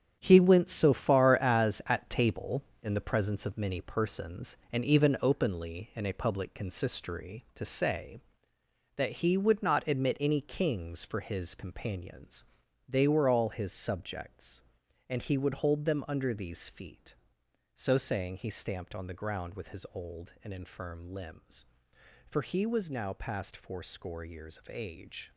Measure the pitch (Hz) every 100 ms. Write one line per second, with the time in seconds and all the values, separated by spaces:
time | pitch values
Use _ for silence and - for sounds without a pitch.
0 | _ _ - 185 180 180 170 - 156 131
1 | - 135 131 131 131 113 110 107 - 120
2 | - - 117 - - 139 - _ 110 101
3 | - 113 101 104 107 107 101 90 - -
4 | 110 - 85 85 - - _ 117 123 147
5 | 143 131 131 143 113 87 85 85 107 -
6 | 101 - 120 95 92 - 95 - - -
7 | - 82 85 110 _ - 107 - 160 90
8 | 69 135 _ _ _ _ _ _ _ -
9 | 123 - 170 185 208 214 185 147 - 135
10 | 131 - 147 151 - - 180 104 85 87
11 | - 104 - 95 87 - 95 - - 95
12 | 87 71 - - - _ _ _ - 131
13 | 143 151 135 123 110 - 98 - - 95
14 | - 76 - _ - - _ _ _ _
15 | _ 127 - 139 139 131 147 147 151 147
16 | - 143 131 107 90 85 - - 92 -
17 | - - _ _ _ _ _ - - 131
18 | - 104 90 92 113 - - 92 - 101
19 | 92 90 107 101 87 98 - 95 - 95
20 | 87 85 85 - 110 92 92 - 87 85
21 | 87 95 82 85 _ - - _ _ _
22 | - - - 151 - 185 220 233 170 131
23 | 98 98 - 101 92 - - 92 - -
24 | 92 82 82 82 80 - - 113 104 80
25 | - - -